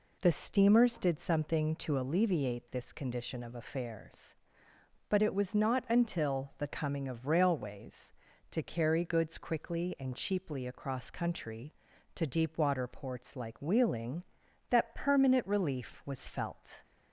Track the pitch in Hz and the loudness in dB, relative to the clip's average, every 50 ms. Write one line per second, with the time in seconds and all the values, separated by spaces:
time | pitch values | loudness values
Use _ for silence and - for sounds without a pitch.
0 | _ _ _ _ - 180 - - - - - 202 196 202 208 226 247 240 - - | _ _ _ _ 2 2 2 2 -4 0 4 6 6 8 8 8 6 4 2 2
1 | 185 180 160 - - - 170 156 151 - 165 156 156 156 160 - - - 147 135 | 0 0 0 0 0 0 0 0 2 0 0 0 2 0 -2 -2 -2 0 0 0
2 | 127 131 151 190 226 208 190 151 139 127 120 120 _ _ - 127 - - - - | 0 0 0 0 2 2 2 0 2 0 -2 -4 _ _ -6 -6 -6 -6 -10 -6
3 | 147 127 120 123 - - - 120 120 117 120 120 - - - 139 123 117 110 104 | -6 -4 -4 -4 -6 -6 -8 -8 -8 -8 -10 -10 -12 -6 -6 -6 -4 -4 -8 -10
4 | - 117 - - - - - _ _ _ _ _ _ - - - _ _ _ - | -14 -16 -16 -16 -16 -16 -18 _ _ _ _ _ _ -20 -20 -20 _ _ _ -20
5 | _ _ 214 196 214 208 - 196 202 - - 208 214 220 247 262 247 - 233 247 | _ _ 2 2 2 2 2 0 -2 0 0 0 2 2 0 0 0 2 4 4
6 | 240 - - 175 151 143 135 135 127 139 - - 147 143 - - 160 139 143 143 | 4 2 2 0 0 0 0 -2 -4 -8 -6 -8 -6 -6 -4 -4 -4 -2 -2 -2
7 | 139 135 123 117 123 139 156 175 185 185 170 127 117 104 104 101 110 143 - - | -4 -6 -6 -6 -2 0 2 4 4 4 2 0 -4 -8 -8 -10 -12 -14 -16 -16
8 | - - - - _ _ - _ _ - - 160 143 - - 170 160 156 160 165 | -20 -20 -20 -20 _ _ -20 _ _ -6 -6 -6 -4 -4 -2 0 2 2 2 2
9 | 175 - - 165 165 156 - - - - 165 151 - - 170 165 175 180 175 - | 0 2 2 0 2 0 -4 -12 -6 -4 -6 -6 -4 -4 -4 -2 -2 -2 -4 -4
10 | 135 131 127 - - - 190 180 _ - 151 135 127 123 - - - 139 131 127 | -6 -6 -4 -4 -2 0 -2 -2 _ -4 -6 -4 -4 -6 -8 -6 -6 -4 -4 -4
11 | - - - - 170 170 165 - - 117 110 113 123 156 _ _ _ _ _ _ | -6 -8 -6 -2 -2 -2 -2 -2 -8 -8 -10 -10 -12 -14 _ _ _ _ _ _
12 | _ _ - - 165 135 - 165 160 156 - - 156 143 139 131 127 - - - | _ _ -4 -4 -2 0 2 2 2 2 2 0 2 2 2 0 -2 -4 -6 -8
13 | - 131 127 120 - - - 131 120 117 - - 139 151 196 240 247 196 131 113 | -8 -6 -8 -8 -10 -10 -8 -6 -8 -8 -8 -6 -2 2 4 4 4 4 2 -2
14 | 117 120 139 175 175 - _ _ _ _ _ _ _ _ 247 240 - - - - | -4 -4 -6 -6 -8 -12 _ _ _ _ _ _ _ _ 2 2 2 0 -8 -4
15 | - 285 285 277 269 262 254 262 - 185 202 208 190 147 131 127 120 - - - | 0 2 4 6 6 6 4 2 2 0 0 2 2 0 0 -2 -6 -8 -16 -12
16 | - 143 135 - - - - - 113 98 - - _ - - - _ _ _ _ | -8 -8 -6 -6 -6 -6 -4 -4 -4 -4 -4 -12 _ -18 -18 -18 _ _ _ _
17 | _ _ | _ _